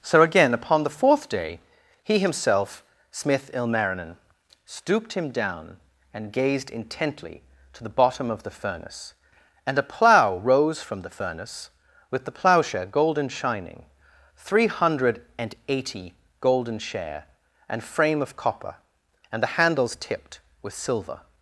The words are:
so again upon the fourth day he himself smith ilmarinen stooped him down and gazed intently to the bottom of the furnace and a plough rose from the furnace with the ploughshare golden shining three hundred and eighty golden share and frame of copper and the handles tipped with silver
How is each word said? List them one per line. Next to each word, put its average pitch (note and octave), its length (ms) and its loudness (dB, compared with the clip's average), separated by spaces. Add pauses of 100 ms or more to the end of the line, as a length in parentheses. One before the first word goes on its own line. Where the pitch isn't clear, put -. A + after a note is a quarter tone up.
so D#3+ 200 6
again D#3+ 320 6
upon D3+ 300 0
the D3 60 -2
fourth C#4 400 2
day E2+ 320 -6 (420)
he G#3+ 160 0
himself F3 680 0 (280)
smith - 420 -2
ilmarinen G2 640 -2 (500)
stooped - 480 -4
him E3 160 -4
down F2+ 480 -6 (360)
and G#2+ 180 -10
gazed C3+ 380 0
intently A2+ 720 -8 (320)
to - 100 -18
the A2+ 60 -8
bottom B2+ 400 2
of A2 120 -6
the G#2 80 -8
furnace - 640 -10 (520)
and C3+ 120 0
a C#3 40 2
plough C#3 560 6
rose C#3 440 2
from G2 200 -8
the G2+ 80 -12
furnace F2+ 600 -10 (400)
with C3 140 -4
the D3 80 -10
ploughshare D#3 580 2
golden D3 380 0
shining G#2 540 -6 (540)
three A3+ 300 2
hundred C#3 560 2 (160)
and A#2 160 -6 (140)
eighty A2 460 -6 (260)
golden B2 380 0
share D#2 480 -10 (420)
and A2+ 140 -6
frame D3+ 400 0
of - 140 -8
copper - 400 -4 (560)
and A2 100 -2
the - 160 -4
handles D#3+ 380 2
tipped - 440 -10 (220)
with G2+ 120 -10
silver G#2 460 -6 (220)